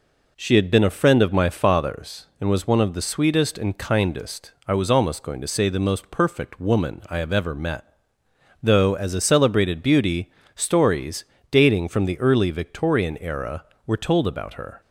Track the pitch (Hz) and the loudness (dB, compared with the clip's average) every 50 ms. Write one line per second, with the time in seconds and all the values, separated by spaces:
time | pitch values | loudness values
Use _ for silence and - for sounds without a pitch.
0 | _ _ _ _ _ _ _ _ - - 127 110 95 90 101 110 104 92 - - | _ _ _ _ _ _ _ _ 0 4 4 4 4 4 4 4 4 4 0 2
1 | - 143 135 123 107 87 95 95 90 85 - - - 101 92 85 73 69 - - | 4 4 6 6 4 4 2 0 0 0 -2 0 2 2 2 2 0 -2 -8 -10
2 | - - - - - _ _ _ 101 101 101 92 - - 117 113 110 95 85 90 | -16 -18 -18 -20 -20 _ _ _ -2 -2 0 0 0 0 2 2 2 0 -2 -6
3 | - - - - 151 156 151 160 151 - - - 110 101 98 - - - 113 107 | -8 -6 -4 -2 0 0 2 0 -2 -2 -4 -6 -6 -6 -6 -6 -4 -2 0 0
4 | 101 90 78 62 - - - - - - _ _ _ - 98 98 95 87 123 135 | 0 0 -2 -6 -10 -12 -14 -16 -18 -20 _ _ _ -4 -2 -2 0 2 2 2
5 | 110 82 76 - - - 71 64 65 - - - 104 98 92 95 98 98 98 95 | 2 0 -4 -6 -10 -10 -10 -8 -8 -8 -2 -2 -2 -2 0 -2 0 0 -2 -4
6 | - _ - - 175 165 - - - _ - - 87 98 117 110 87 67 52 - | -6 _ -2 -2 -2 -2 -2 -8 -12 _ -12 -6 -2 0 0 0 0 -2 -6 -12
7 | - - 85 85 82 80 95 104 87 85 73 71 80 85 78 - _ _ _ _ | -12 -8 -6 -6 -4 -2 -2 -2 -2 -4 -8 -6 -6 -6 -6 -8 _ _ _ _
8 | _ _ _ _ _ _ _ _ _ _ _ _ - 110 107 101 95 98 98 - | _ _ _ _ _ _ _ _ _ _ _ _ 2 4 4 4 4 2 0 -2
9 | 101 92 90 92 - - 151 147 139 120 101 107 98 87 85 80 85 131 151 147 | -4 -4 -4 -4 0 2 4 4 4 4 4 2 2 2 -2 -4 0 2 2 2
10 | 107 92 85 85 95 _ _ _ _ _ _ - - - - 170 156 113 87 71 | 2 0 -2 -2 -6 _ _ _ _ _ _ -10 -4 0 2 4 4 4 2 0
11 | 65 73 82 - - _ _ _ _ _ - 135 143 143 110 90 87 87 - 107 | -4 -8 -10 -12 -14 _ _ _ _ _ 4 6 6 6 4 2 -2 -2 -2 -2
12 | 98 92 90 - 120 131 131 120 98 90 78 82 85 _ - - - 165 160 120 | 0 0 -2 0 0 2 2 2 2 0 -2 -4 -8 _ -8 -4 -2 0 0 0
13 | 92 80 76 - - 85 76 69 64 60 71 82 - _ _ _ _ - 110 - | -2 -2 -6 -8 -8 -8 -8 -6 -6 -8 -10 -10 -14 _ _ _ _ -6 -4 -4
14 | - - 170 175 135 92 67 - 50 50 - - - - - - _ _ | 0 0 0 0 0 -2 -4 -6 -10 -10 -12 -14 -14 -14 -16 -20 _ _